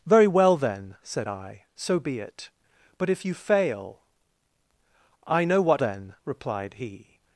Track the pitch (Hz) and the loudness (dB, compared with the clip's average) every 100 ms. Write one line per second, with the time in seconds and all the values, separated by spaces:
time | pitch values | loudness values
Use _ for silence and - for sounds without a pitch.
0 | - 220 208 180 185 170 131 98 98 - | 6 6 8 6 4 4 0 -4 -14 -20
1 | - 143 107 98 95 101 _ - - 180 | -10 -8 -8 -10 -12 -20 _ -14 -2 -2
2 | 143 123 101 - - _ _ _ _ _ | -2 -8 -10 -16 -20 _ _ _ _ _
3 | 185 185 190 170 - 202 175 101 98 - | -4 -2 -4 -8 0 0 0 -4 -10 -18
4 | _ _ _ _ _ _ _ _ _ _ | _ _ _ _ _ _ _ _ _ _
5 | _ _ - 165 175 190 170 139 120 98 | _ _ -4 -2 2 2 2 2 0 -4
6 | 98 - - 127 135 104 101 - 123 98 | -14 -14 -12 -10 -6 -6 -8 -10 -14 -14
7 | - _ _ | -20 _ _